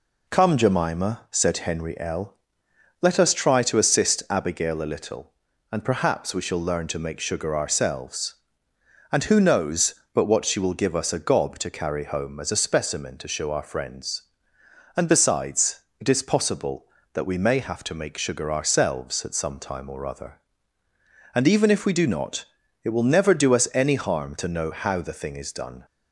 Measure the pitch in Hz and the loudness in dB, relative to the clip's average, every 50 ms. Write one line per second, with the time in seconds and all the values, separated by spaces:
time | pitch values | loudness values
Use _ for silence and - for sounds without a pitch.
0 | _ _ _ _ _ _ - - 185 180 160 120 113 104 95 87 82 82 82 85 | _ _ _ _ _ _ 4 4 6 6 6 6 6 4 4 4 0 0 -2 -2
1 | 95 104 117 - _ _ - - - 87 82 - - 90 82 82 80 82 - - | -2 -4 -4 -6 _ _ -4 2 2 2 0 0 -4 -4 -4 -4 -4 -8 -8 -6
2 | 82 85 80 87 101 - _ _ _ _ _ _ _ _ _ _ _ _ _ _ | -6 -4 -4 -6 -6 -8 _ _ _ _ _ _ _ _ _ _ _ _ _ _
3 | - 180 175 - 180 - - - - 156 131 127 117 - - 113 101 - - - | 2 2 4 4 4 4 2 2 4 4 4 4 4 4 4 4 4 4 4 2
4 | 98 - - - - _ 101 95 - 90 85 - 85 82 80 78 78 76 76 73 | 2 2 0 -2 -2 _ -2 0 0 -2 -4 -2 -2 -2 -2 -2 -4 -6 -6 -8
5 | - - - 64 69 _ _ _ _ _ _ _ _ _ - 107 - - 127 - | -8 -12 -12 -14 -14 _ _ _ _ _ _ _ _ _ -8 -4 -2 -2 -2 0
6 | - 165 104 - - - - 92 - - 92 87 85 90 87 85 82 80 - 82 | 0 -2 -2 -2 -6 -6 -6 -4 -4 -2 -2 -2 0 -2 -2 -2 -4 -6 -6 -6
7 | 80 80 80 - - - 95 82 - 80 76 76 73 - - - 123 90 71 65 | -6 -6 -6 -6 -6 -6 -6 -4 -4 -4 -2 -2 -2 -2 0 0 0 0 -2 -6
8 | 64 64 - - - - - _ _ _ _ _ _ _ _ _ _ _ _ _ | -10 -10 -8 -8 -8 -8 -10 _ _ _ _ _ _ _ _ _ _ _ _ _
9 | _ _ - 143 - - 214 214 196 175 143 101 82 73 80 85 - - - _ | _ _ -2 -2 4 6 6 6 8 6 4 4 2 -2 0 0 0 -2 -2 _
10 | _ _ _ 117 104 104 110 - - - - 107 92 92 90 - 101 92 82 82 | _ _ _ 0 4 4 2 2 2 -2 -2 0 0 -2 0 0 -2 0 0 -2
11 | 80 - - 85 - - 135 110 76 71 - - - - - - 85 76 73 73 | -2 -2 -6 -4 0 2 2 2 2 0 -6 -10 -10 -10 -6 -6 -4 -4 -4 -4
12 | 71 - - 71 69 69 71 73 73 - - - - - - 143 - - - 78 | -6 -6 -6 -6 -6 -8 -10 -10 -6 -4 -2 -2 -2 0 0 0 0 -2 -6 -8
13 | 71 64 65 73 - - - - 80 76 76 73 69 - - 80 71 65 65 65 | -8 -12 -14 -14 -10 -10 -8 -6 -4 -4 -4 -4 -6 -6 -8 -8 -8 -8 -12 -12
14 | - - - - _ _ _ _ _ _ _ _ _ _ _ _ _ _ _ 180 | -10 -10 -10 -10 _ _ _ _ _ _ _ _ _ _ _ _ _ _ _ -2
15 | 175 160 160 139 - 131 98 69 67 69 71 - - - - - _ _ _ _ | 2 4 4 4 4 2 0 0 -2 -4 -2 -2 -2 -2 -4 -8 _ _ _ _
16 | - 135 131 - - - - 139 - - 104 73 - 69 67 - _ _ _ _ | 0 0 0 0 0 0 0 0 0 -2 -4 -4 -4 -6 -6 -8 _ _ _ _
17 | _ _ _ - 67 80 92 90 95 113 131 135 120 - 87 - - - 85 80 | _ _ _ -6 -4 -2 -2 0 2 2 2 2 -2 -6 -10 -8 -8 -12 -10 -8
18 | 78 76 - - - - 85 73 78 76 76 76 - - - - 127 85 67 64 | -10 -10 -8 -8 -6 -6 -6 -6 -4 -4 -4 -2 -2 0 2 2 2 0 -2 -6
19 | 64 64 - - - - - - - 76 69 67 - - 69 65 67 67 67 67 | -8 -8 -8 -8 -6 -6 -8 -6 -6 -6 -8 -10 -10 -10 -10 -10 -10 -10 -10 -8
20 | 69 69 64 - 64 64 - _ _ _ _ _ _ _ _ _ _ _ _ _ | -8 -8 -8 -10 -14 -18 -18 _ _ _ _ _ _ _ _ _ _ _ _ _
21 | _ _ _ _ _ - - 123 127 156 202 214 214 214 208 196 - 208 180 175 | _ _ _ _ _ -2 0 2 4 6 6 6 6 4 4 4 2 2 2 4
22 | 170 127 92 73 65 - - - - _ _ _ _ _ _ _ _ 113 110 117 | 4 2 2 0 -2 -6 -8 -10 -12 _ _ _ _ _ _ _ _ -2 0 2
23 | 117 127 151 185 190 202 185 151 143 135 123 117 - - - 131 135 147 139 - | 2 6 4 6 6 6 4 6 6 6 6 6 4 2 2 2 2 2 0 0
24 | - 98 90 78 71 69 73 - - 87 85 82 80 80 - - - 104 95 90 | 0 -2 -2 -2 -2 -6 -8 -6 -6 -4 -2 -2 -4 -4 -6 -4 -2 -2 -2 -2
25 | 82 80 76 - - 78 71 69 71 - - - 64 62 62 64 65 _ _ _ | -4 -8 -10 -8 -8 -8 -8 -8 -12 -10 -10 -10 -10 -10 -12 -18 -20 _ _ _
26 | _ _ | _ _